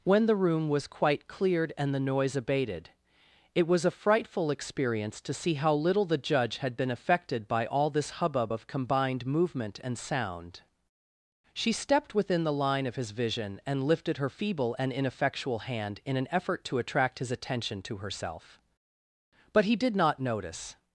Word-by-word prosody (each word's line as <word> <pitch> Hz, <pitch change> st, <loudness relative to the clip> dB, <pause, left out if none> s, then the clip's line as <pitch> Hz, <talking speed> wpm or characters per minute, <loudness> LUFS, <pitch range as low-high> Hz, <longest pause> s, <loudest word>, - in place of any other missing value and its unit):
When 205 Hz, +4 st, +6 dB
the 225 Hz, -1 st, +5 dB
room 165 Hz, -5 st, +2 dB
was 145 Hz, -1 st, 0 dB
quite 150 Hz, -2 st, +1 dB
cleared 170 Hz, -5 st, +1 dB
and 140 Hz, -1 st, 0 dB
the 135 Hz, -, 0 dB
noise 135 Hz, 0 st, +1 dB
abated 130 Hz, -, -1 dB, 0.6 s
(it 175 Hz, 0 st, +4 dB
was 180 Hz, 0 st, +4 dB
a 175 Hz, -, +4 dB
frightful 210 Hz, -5 st, +2 dB
experience 115 Hz, -6 st, -2 dB
to 145 Hz, -, -5 dB
see 170 Hz, +5 st, 0 dB
how 155 Hz, +1 st, +3 dB
little 185 Hz, +7 st, +3 dB
the 165 Hz, -3 st, +2 dB
judge 125 Hz, -6 st, +1 dB
had 130 Hz, -3 st, -4 dB
been 130 Hz, +1 st, -1 dB
affected 125 Hz, -, 0 dB
by 115 Hz, 0 st, 0 dB
all 145 Hz, +6 st, +2 dB
this 150 Hz, -1 st, 0 dB
hubbub 135 Hz, -10 st, 0 dB
of 115 Hz, 0 st, -6 dB
combined 135 Hz, -2 st, 0 dB
movement 135 Hz, -, -1 dB
and 125 Hz, -4 st, -5 dB
sound), 90 Hz, -, -5 dB, 0.9 s
she 230 Hz, -, +1 dB
stepped 285 Hz, +2 st, +1 dB
within 185 Hz, -5 st, +2 dB
the 150 Hz, -, +1 dB
line 135 Hz, -1 st, +1 dB
of 125 Hz, -, -5 dB
his 125 Hz, -6 st, -5 dB
vision 105 Hz, -3 st, -3 dB
and 140 Hz, -1 st, -1 dB
lifted 160 Hz, 0 st, +1 dB
her 140 Hz, -1 st, 0 dB
feeble 135 Hz, -, -2 dB
and 130 Hz, 0 st, -1 dB
ineffectual 130 Hz, -2 st, -1 dB
hand 105 Hz, -3 st, -6 dB
in 135 Hz, -2 st, -1 dB
an 130 Hz, -, -2 dB
effort 180 Hz, +1 st, -1 dB
to 135 Hz, -, -2 dB
attract 130 Hz, +1 st, +1 dB
his 130 Hz, -2 st, -4 dB
attention 120 Hz, -4 st, -4 dB
to 115 Hz, +4 st, -8 dB
herself. 100 Hz, -1 st, -8 dB, 0.9 s
But 215 Hz, 0 st, +8 dB
he 235 Hz, +4 st, +4 dB
did 250 Hz, -1 st, +1 dB
not 155 Hz, -6 st, +4 dB
notice 115 Hz, -6 st, -5 dB
135 Hz, 180 wpm, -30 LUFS, 120-165 Hz, 0.9 s, But